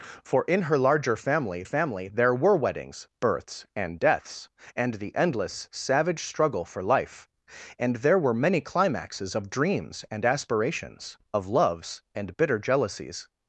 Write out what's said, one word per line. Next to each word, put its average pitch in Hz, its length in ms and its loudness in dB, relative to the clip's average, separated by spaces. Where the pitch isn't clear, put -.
For 131 240 2
in 190 160 2
her 147 160 2
larger 131 360 4
family 113 480 -2
family 120 440 -2
there 120 280 4
were 175 200 6
weddings, 82 520 -4
births - 460 -2
and 85 240 -4
deaths, - 480 0
and 123 180 0
the 101 220 -10
endless 120 560 0
savage 156 520 0
struggle 113 420 0
for - 180 -10
life; 104 440 0
and 123 160 0
there 147 240 4
were 131 160 2
many 151 260 2
climaxes 107 720 -2
of 101 160 -4
dreams 131 600 -2
and 107 120 -4
aspirations, - 960 -2
of 101 140 -2
loves 101 560 0
and 101 240 -8
bitter 147 220 2
jealousies. 107 680 -2